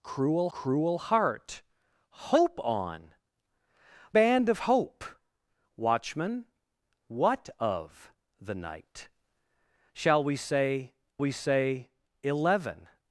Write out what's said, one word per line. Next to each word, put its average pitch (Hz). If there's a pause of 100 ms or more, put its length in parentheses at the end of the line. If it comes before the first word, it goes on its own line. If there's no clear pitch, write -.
Cruel 160
cruel 156
heart, 185 (480)
hope -
on. 87 (1000)
Band 233
of 226
hope! - (720)
Watchman, 151 (640)
what 139 (100)
of 92 (280)
the 101
night? 82 (840)
Shall 151
we 143
say 135 (240)
we 139
say 135 (340)
eleven. 143 (200)